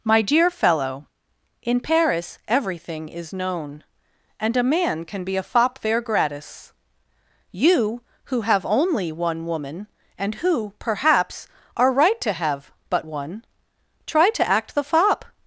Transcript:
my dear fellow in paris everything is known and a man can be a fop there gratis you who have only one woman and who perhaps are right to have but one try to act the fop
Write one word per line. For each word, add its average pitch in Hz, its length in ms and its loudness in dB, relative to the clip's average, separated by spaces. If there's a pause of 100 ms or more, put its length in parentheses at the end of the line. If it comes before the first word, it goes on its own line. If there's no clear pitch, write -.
my 220 200 2
dear 311 260 2
fellow 147 560 0 (560)
in 247 180 0
paris 254 680 0
everything 175 600 -4
is 170 280 -10
known 170 500 -6 (560)
and 220 160 -2
a 247 80 2
man 254 400 0
can 185 220 -8
be 190 100 -4
a 185 80 -2
fop 247 360 0
there 220 200 0
gratis 160 720 -4 (800)
you 240 500 2 (240)
who 247 160 -2
have 202 220 2
only 208 480 0
one 165 340 -2
woman 160 420 -4 (300)
and 202 180 -4
who 262 440 0
perhaps 226 680 0 (280)
are 254 160 4
right 339 300 2
to 220 100 -2
have 151 400 -4 (160)
but 165 180 0
one 156 400 -8 (640)
try 330 240 4
to - 180 -2
act 208 280 -2
the 285 80 0
fop 339 420 0 (220)